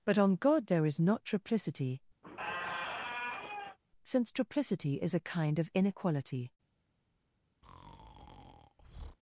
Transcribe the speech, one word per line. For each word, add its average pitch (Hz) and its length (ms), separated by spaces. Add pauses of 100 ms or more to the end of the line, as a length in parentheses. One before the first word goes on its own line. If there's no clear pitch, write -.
But 208 140
on 196 180
God 285 300
there 165 200
is 151 140
not 185 240
triplicity; 147 760 (2000)
since 247 260
triplicity 196 720
is 175 120
a 165 300
kind 151 140
of 165 160
inequality. 156 800 (2750)